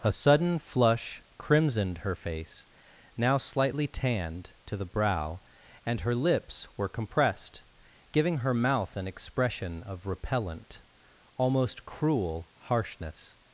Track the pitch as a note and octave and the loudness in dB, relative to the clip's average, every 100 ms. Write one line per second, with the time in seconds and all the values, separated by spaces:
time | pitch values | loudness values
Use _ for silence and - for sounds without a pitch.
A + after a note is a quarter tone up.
0 | A2 - C#3+ D3 F3 E3+ - B2+ A#2 A2+ | 2 4 6 6 4 0 0 4 4 4
1 | - - - - - D3+ D#3+ A2 F#2+ E2+ | -2 -14 -18 -18 2 4 4 2 0 -2
2 | G2+ F2 - D#2+ D#2+ - - - - - | -4 -4 -4 -6 -8 -12 -16 -20 -20 -20
3 | - - A#2+ C3+ - C3+ C3+ C#3 D3 - | -14 -2 2 2 0 0 0 0 -2 0
4 | C3 A2 E2 F2 - - - G2+ F#2 G#2+ | 0 0 -2 -6 -10 -18 -8 -6 -2 0
5 | G#2 F2 D#2 E2+ - - - - - A#2 | 2 2 -2 -6 -12 -20 -20 -10 -4 -2
6 | A#2+ A#2+ D#3+ C#3 - - - - G2 - | 0 0 2 0 -2 -12 -10 -6 -4 -4
7 | G#2+ - C3 F#2 - - - - - - | -2 2 2 0 -10 -16 -20 -20 -20 -20
8 | - D3 D#3+ D#3 B2+ A#2+ B2 C3+ F#2 G2+ | -2 0 2 0 0 2 2 2 -2 -4
9 | F#2 - - - B2+ - F2+ E2 G2+ F#2 | -6 -8 -8 -2 -2 -2 -6 -6 -8 -8
10 | F#2+ F#2 - B2+ F#2+ D#2+ - - - - | -6 -6 -2 -2 -2 -8 -12 -20 -20 -20
11 | - - - - B2+ C3+ B2+ - - - | -20 -20 -16 -2 2 2 0 -4 -14 -2
12 | D3+ C#3 F2 E2 - - - A#2+ G#2+ - | 0 2 0 -4 -8 -20 0 0 0 -6
13 | D#2+ - - - - | -10 -8 -14 -16 -20